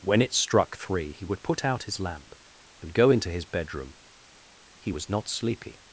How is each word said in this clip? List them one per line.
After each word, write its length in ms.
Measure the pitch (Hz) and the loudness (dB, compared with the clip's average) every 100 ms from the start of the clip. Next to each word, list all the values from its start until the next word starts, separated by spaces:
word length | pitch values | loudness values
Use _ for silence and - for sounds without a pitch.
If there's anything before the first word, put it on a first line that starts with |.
When 180 | 92 107 | 4 4
it 120 | 127 | 4
struck 440 | - - 110 87 - | 0 4 4 2 -6
three 340 | - 92 76 | -4 -2 -2
he 140 | 73 | -8
would 180 | 90 98 | -6 -4
put 200 | - 123 | -2 -2
out 200 | 135 123 | -2 -2
his 160 | - 95 | -6 -6
lamp 360 | 92 78 - - - - - - | -6 -8 -16 -20 -20 -20 -20 -16
and 120 | 82 | -2
go 180 | 87 127 | 6 6
into 180 | 123 87 | 6 2
his 160 | 87 | -6
bedroom; 480 | 80 90 80 73 65 - - - - - - - - - | -4 -4 -4 -8 -10 -16 -20 -20 -20 -20 -20 -20 -20 -8
he 120 | - | -6
was 200 | 76 - | -6 -2
not 180 | 101 - | -4 -4
sleepy. 540 | - 113 123 - - - | -4 -2 -4 -8 -18 -20